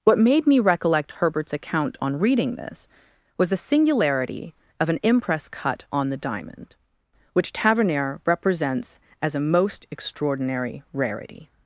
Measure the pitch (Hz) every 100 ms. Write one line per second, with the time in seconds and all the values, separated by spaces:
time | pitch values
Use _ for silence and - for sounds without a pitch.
0 | - 208 226 302 302 269 196 175 165 156
1 | 143 - 170 160 151 147 - 165 147 -
2 | 135 143 214 254 139 - - - - _
3 | _ _ _ - 180 190 - 294 311 277
4 | 151 135 127 110 165 _ _ _ 156 165
5 | 214 240 - 156 - - 143 - - 143
6 | 135 135 135 104 - - - _ _ _
7 | _ _ _ 180 175 - 220 220 208 147
8 | 135 143 - 170 196 170 143 131 - -
9 | _ _ 156 143 147 180 202 - - -
10 | - - 147 135 131 127 123 139 _ 139
11 | 123 104 - 50 - _